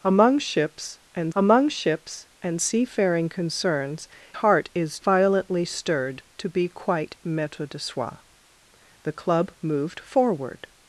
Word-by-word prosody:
Among 215 +8 +6
ships 155 - -2
and 165 -2 -4
among 220 +9 +6
ships 160 - -3
and 170 -2 -3
seafaring 190 -4 +2
concerns 160 -3 -2 0.3
heart 210 -3 +4
is 165 -2 -2
violently 190 -2 +3
stirred 135 -6 -3
to 200 - -5
be 175 +1 0
quite 175 -3 -3
maître 155 -2 -4
de - - -12
soi. - - -6 0.9
The 155 - -3
club 170 +3 0
moved 155 0 -3
forward. 215 - 0
175 Hz, 120 wpm, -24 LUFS, 155-195 Hz, 0.9 s, Among